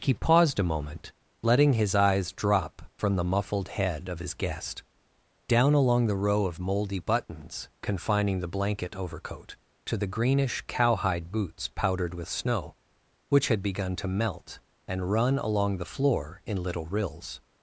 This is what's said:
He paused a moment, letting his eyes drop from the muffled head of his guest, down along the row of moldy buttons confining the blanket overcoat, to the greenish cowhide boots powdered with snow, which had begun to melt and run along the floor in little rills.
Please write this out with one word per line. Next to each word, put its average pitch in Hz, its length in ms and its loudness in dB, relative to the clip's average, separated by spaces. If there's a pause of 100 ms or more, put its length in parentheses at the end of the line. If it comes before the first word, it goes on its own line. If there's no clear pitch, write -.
He 127 140 2
paused 165 440 4
a 90 120 2
moment, 76 400 -4 (320)
letting 131 300 6
his 107 200 2
eyes 101 380 4
drop - 680 0
from 101 200 2
the 90 120 0
muffled 98 400 0
head 87 400 -2
of 87 80 -6
his 82 160 -6
guest, - 480 -6 (680)
down 131 280 4
along 123 320 4
the 104 80 2
row 101 320 2
of 85 120 -6
moldy 98 380 -2
buttons 87 760 -4 (140)
confining 101 560 0
the 90 80 -4
blanket 98 480 -2
overcoat, - 600 -10 (300)
to 113 100 -2
the 98 100 -2
greenish 123 640 0
cowhide 92 640 0
boots - 420 -4
powdered 90 400 0
with 85 140 -8
snow, 92 480 -4 (520)
which 143 200 2
had 107 120 2
begun 92 360 -2
to - 100 -6
melt 95 540 -4 (260)
and 92 240 -2
run 123 260 2
along 101 420 0
the - 120 -6
floor 85 560 -2
in 95 160 -2
little 85 240 -4
rills. 85 540 -6 (220)